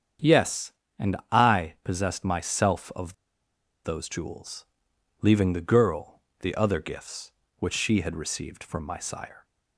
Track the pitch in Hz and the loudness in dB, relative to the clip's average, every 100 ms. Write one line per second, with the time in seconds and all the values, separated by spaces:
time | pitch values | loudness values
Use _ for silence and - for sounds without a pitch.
0 | _ _ 151 151 95 - - _ _ - | _ _ 6 6 4 -6 -10 _ _ -6
1 | 101 - _ 113 120 98 82 _ - 90 | -4 -4 _ 6 6 4 0 _ -6 -2
2 | 95 - 95 85 - - 104 87 - - | -2 -4 -4 -4 -4 0 2 2 -6 -12
3 | 85 - _ _ _ _ _ _ - 78 | -12 -14 _ _ _ _ _ _ -8 -8
4 | - - 80 - - - _ _ _ _ | -8 -10 -10 -12 -16 -18 _ _ _ _
5 | _ _ 101 107 92 87 82 117 110 76 | _ _ 4 6 4 0 4 4 4 0
6 | - _ _ _ 95 - 110 90 - - | -12 _ _ _ -6 0 2 0 -4 -12
7 | - - - _ _ _ 90 - - 104 | -12 -16 -16 _ _ _ -4 -4 0 0
8 | 85 80 73 - - - - 82 78 87 | 0 -6 -8 -8 -10 -14 -10 -8 -8 -10
9 | - - - - _ _ _ | -10 -10 -14 -16 _ _ _